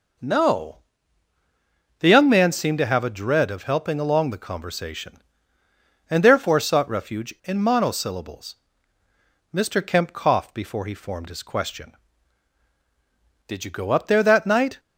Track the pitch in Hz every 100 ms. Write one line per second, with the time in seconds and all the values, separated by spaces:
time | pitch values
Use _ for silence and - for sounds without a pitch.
0 | _ _ 123 240 320 95 78 - _ _
1 | _ _ _ _ _ _ _ _ _ _
2 | 165 240 294 208 180 - 156 156 123 127
3 | 123 101 104 156 117 98 - 147 156 147
4 | 147 151 156 104 - 90 87 - 82 78
5 | - _ _ _ _ _ _ _ _ _
6 | _ 165 208 269 185 151 - 151 143 107
7 | - 107 113 - - 196 208 247 165 -
8 | 107 92 78 95 - - _ _ _ _
9 | _ _ _ _ _ 170 214 202 180 175
10 | 175 - 156 113 - - 101 110 98 98
11 | - 90 85 87 - 107 - - 85 _
12 | _ _ _ _ _ _ _ _ _ _
13 | _ _ _ _ - 101 101 98 95 139
14 | - 214 214 220 196 220 262 - _